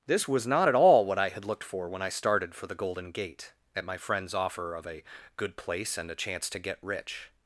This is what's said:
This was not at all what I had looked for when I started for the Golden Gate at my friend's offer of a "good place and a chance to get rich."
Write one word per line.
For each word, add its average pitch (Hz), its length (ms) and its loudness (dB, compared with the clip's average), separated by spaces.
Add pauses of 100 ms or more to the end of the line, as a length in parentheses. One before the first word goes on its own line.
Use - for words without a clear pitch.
This 180 200 2
was 127 200 0
not 156 220 4
at 123 80 4
all 135 300 10
what 95 120 0
I 98 120 2
had 101 160 -10
looked 104 180 -4
for 90 260 -6
when 95 120 -6
I 95 80 -2
started 92 460 0
for - 120 -10
the 95 80 -10
Golden 90 380 -6
Gate 92 420 -8 (220)
at 92 80 -6
my 92 140 -6
friend's 95 360 -4
offer 90 400 -2
of 82 120 -10
a 82 180 -12 (320)
"good 98 200 -6
place 92 420 -4
and 82 120 -8
a 82 60 -8
chance 90 360 -6
to 98 80 -8
get 92 240 -6
rich." - 480 -8 (160)